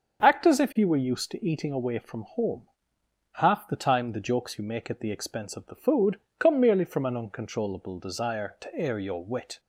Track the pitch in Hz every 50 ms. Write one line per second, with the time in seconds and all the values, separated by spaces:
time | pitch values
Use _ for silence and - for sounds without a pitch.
0 | _ _ _ _ - 254 294 - - 339 294 247 285 226 - 220 214 180 156 139
1 | 127 127 123 - - - - - - 170 160 - - 151 139 131 120 123 120 110
2 | - - - 117 104 - - - 233 190 - - - _ _ _ _ _ _ _
3 | _ _ _ _ _ _ _ - - - 208 - - - 147 - - 143 131 123
4 | 123 120 107 113 98 - 123 123 - - - - 104 104 113 117 - - 113 _
5 | - 107 101 - - - - 113 107 98 - - - - - - - 240 311 262
6 | 196 208 185 - _ _ _ _ - 330 311 269 247 240 202 190 170 - - 151
7 | 135 131 123 120 113 104 - - 110 - - 117 107 101 95 90 - 98 92 90
8 | 82 95 90 - 113 120 113 107 101 98 - _ - - 339 285 175 139 113 104
9 | 98 98 92 87 87 101 123 120 - - - - _